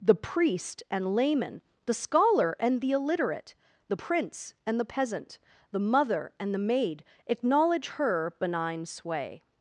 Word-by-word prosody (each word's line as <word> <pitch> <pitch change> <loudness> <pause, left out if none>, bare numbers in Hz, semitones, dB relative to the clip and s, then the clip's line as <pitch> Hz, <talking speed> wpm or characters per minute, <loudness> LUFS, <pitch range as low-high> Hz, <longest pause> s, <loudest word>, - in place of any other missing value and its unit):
The 210 +2 +7
priest 335 - -1
and 190 0 -1
layman, 265 +1 +1 0.2
the 235 - +1
scholar 305 - +4
and 245 +1 +2
the 265 0 0
illiterate, 285 +5 0 0.3
the - - -1
prince 345 -1 -3
and 225 +1 0
the 240 - +1
peasant, 255 -4 -4 0.3
the 195 - -2
mother 260 +8 +2
and 200 0 -3
the 195 - -1
maid, 205 - 0 0.2
acknowledge 285 +7 +3
her 170 - -1
benign 165 -2 -2
sway. 165 0 -7
235 Hz, 145 wpm, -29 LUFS, 190-280 Hz, 0.3 s, The